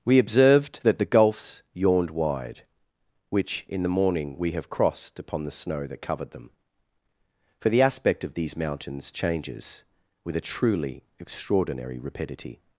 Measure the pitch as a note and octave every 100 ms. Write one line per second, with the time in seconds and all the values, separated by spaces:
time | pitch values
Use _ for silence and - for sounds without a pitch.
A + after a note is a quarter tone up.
0 | - C3 G#2+ A2+ C3+ C#3+ C#3+ - A#2 -
1 | G2+ A2+ A2 - - - _ F2+ F#2+ F2+
2 | E2+ D#2+ D#2 C#2 A#1+ A1+ _ _ _ _
3 | _ _ _ G2+ F#2 - - F#2+ F2+ F#2
4 | F#2+ E2+ C#2+ C#2 F2 E2 - - G2 -
5 | - - - D#2 D2+ - - D2+ C#2 C2+
6 | - D2 C2 C#2 A#1+ _ _ _ _ _
7 | _ _ _ _ _ _ A2+ A#2 C3 -
8 | G#2 E2+ D#2 F2 D#2+ - D#2 D2 - C#2
9 | - - F2 E2 C#2+ A1+ - - _ _
10 | _ _ E2+ D#2+ - - A#2+ F#2+ C#2 B1+
11 | _ _ - - - G2 F2 C2 B1 B1+
12 | B1 - D2+ C#2 C2 A1+ _